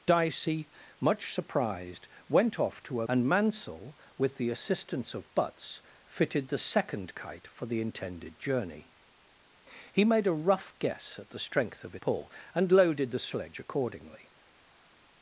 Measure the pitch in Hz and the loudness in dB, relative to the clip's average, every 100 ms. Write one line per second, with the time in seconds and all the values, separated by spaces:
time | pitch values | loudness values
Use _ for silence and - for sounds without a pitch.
0 | - 170 165 - - 156 151 - - - | 6 4 4 0 -2 -4 -6 -18 -20 0
1 | 135 208 - - - 151 117 90 90 87 | 2 2 -2 -6 -2 0 0 -2 -8 -12
2 | - - - 151 233 - 104 - - 123 | -18 -20 2 4 4 0 -2 -2 -6 -4
3 | 113 127 123 185 214 214 - 82 113 - | 2 2 4 4 2 -2 -12 -12 -14 -18
4 | - - 135 - 120 117 - 190 - 147 | -20 -2 -2 0 -2 -2 -4 -4 -4 -6
5 | 117 107 - - 127 - - - - - | -6 -8 -2 0 0 -6 -14 -14 -18 -20
6 | - - 165 151 131 135 - 208 - 104 | -20 -2 0 0 -2 -4 0 0 0 -6
7 | 90 - 85 82 - - 117 117 113 - | -8 -10 -12 -12 -16 -10 -4 -2 -2 -4
8 | 95 87 80 80 139 131 90 76 - - | -8 -8 -12 -8 -2 -2 -2 -8 -18 -20
9 | - _ _ _ - - - - - - | -20 _ _ _ -20 -20 -20 -20 -2 2
10 | 214 226 196 156 170 185 - - 139 - | 6 4 4 2 4 2 0 -4 -4 -4
11 | - - 101 110 - 147 107 - - 95 | -10 -14 -12 -10 -2 0 0 -6 -14 -4
12 | - 95 73 - - 170 185 190 180 143 | -2 -2 -4 -18 -4 0 6 8 8 4
13 | 131 123 - 117 80 - - 147 120 - | -2 -2 -4 -6 -6 -12 -6 -2 -2 -4
14 | - - - - - - - - - - | -16 -20 -20 -20 -20 -20 -20 -20 -20 -20
15 | - _ | -20 _